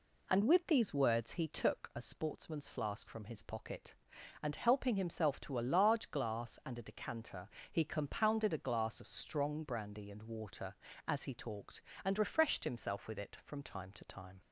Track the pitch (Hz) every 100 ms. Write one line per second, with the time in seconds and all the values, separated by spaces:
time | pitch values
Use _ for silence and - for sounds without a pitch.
0 | _ _ - 190 220 359 - 277 220 143
1 | 131 117 - - 160 - - - - 165
2 | - - 156 - - 151 - - 110 101
3 | - 113 101 113 - 110 - 92 - -
4 | _ - - - 151 - 233 269 262 196
5 | 180 - 156 - - 127 120 170 208 226
6 | - 147 117 113 120 - 143 120 117 -
7 | - 117 - 92 92 - - - 156 -
8 | 143 - 214 226 214 160 135 117 110 -
9 | 104 - - 151 143 151 151 117 104 104
10 | 101 101 110 113 107 - 95 - - -
11 | - 147 - 123 - 104 - - - -
12 | 190 196 208 - 311 - 156 120 - 101
13 | - 101 101 - - 143 139 98 95 -
14 | - - 92 92 _